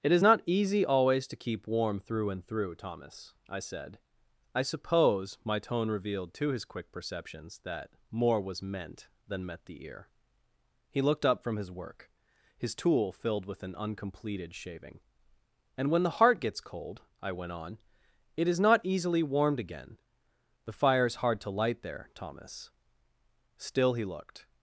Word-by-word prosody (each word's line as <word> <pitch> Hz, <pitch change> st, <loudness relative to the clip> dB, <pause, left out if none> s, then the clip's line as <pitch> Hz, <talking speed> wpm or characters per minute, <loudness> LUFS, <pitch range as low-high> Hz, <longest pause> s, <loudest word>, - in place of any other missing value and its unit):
"It 145 Hz, -, +3 dB
is 175 Hz, +2 st, +7 dB
not 220 Hz, +2 st, +9 dB
easy 195 Hz, +2 st, +3 dB
always 130 Hz, 0 st, +4 dB
to -, -, -11 dB
keep 115 Hz, -4 st, -5 dB
warm 110 Hz, -2 st, 0 dB
through 105 Hz, +1 st, -2 dB
and 95 Hz, -2 st, -7 dB
through, 100 Hz, -6 st, -4 dB
Thomas," -, -, -13 dB
I -, -, -6 dB
said. -, -, -10 dB, 0.6 s
I 130 Hz, -, +2 dB
suppose 135 Hz, -, +2 dB
my 105 Hz, -2 st, -1 dB
tone 110 Hz, +1 st, -2 dB
revealed 100 Hz, -4 st, -4 dB
to 150 Hz, 0 st, -1 dB
his 125 Hz, -7 st, -2 dB
quick -, -, -12 dB
perceptions -, -, -10 dB
that -, -, -8 dB, 0.2 s
"more 115 Hz, -1 st, +2 dB
was 95 Hz, -1 st, -7 dB
meant 95 Hz, -4 st, -9 dB, 0.2 s
than 95 Hz, -2 st, -6 dB
met 85 Hz, -2 st, -11 dB
the -, -, -15 dB
ear." -, -, -14 dB, 0.8 s
He 140 Hz, -, -1 dB
looked 145 Hz, +2 st, +2 dB
up 125 Hz, -, +4 dB
from 115 Hz, -3 st, -3 dB
his 100 Hz, -3 st, -6 dB
work, 90 Hz, -2 st, -14 dB, 0.4 s
his -, -, -5 dB
tool -, -, +3 dB
filled 105 Hz, -4 st, -3 dB
with 100 Hz, 0 st, -10 dB
an 95 Hz, -1 st, -9 dB
uncompleted 100 Hz, -3 st, -7 dB
shaving. 85 Hz, -3 st, -13 dB, 0.8 s
"And 135 Hz, +3 st, 0 dB
when 170 Hz, +2 st, +4 dB
the 175 Hz, +6 st, +2 dB
heart 240 Hz, +1 st, +9 dB
gets 110 Hz, -4 st, -3 dB
cold," -, -, -11 dB, 0.2 s
I 95 Hz, -, -4 dB
went 90 Hz, -1 st, -8 dB
on, 85 Hz, +6 st, -10 dB, 0.6 s
"it 165 Hz, +1 st, +1 dB
is 175 Hz, +1 st, +2 dB
not 220 Hz, +2 st, +8 dB
easily 175 Hz, -3 st, +1 dB
warmed 145 Hz, -1 st, +2 dB
again. 110 Hz, -, -10 dB, 0.6 s
The 110 Hz, -, -10 dB
fire's 130 Hz, -2 st, +4 dB
hard 115 Hz, -5 st, +1 dB
to 100 Hz, -, -6 dB
light 110 Hz, +3 st, -1 dB
there, -, -, -10 dB
Thomas." -, -, -12 dB, 0.9 s
Still 130 Hz, -2 st, +2 dB
he 115 Hz, -2 st, -2 dB
looked 95 Hz, -, -12 dB
115 Hz, 170 wpm, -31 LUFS, 100-140 Hz, 0.9 s, not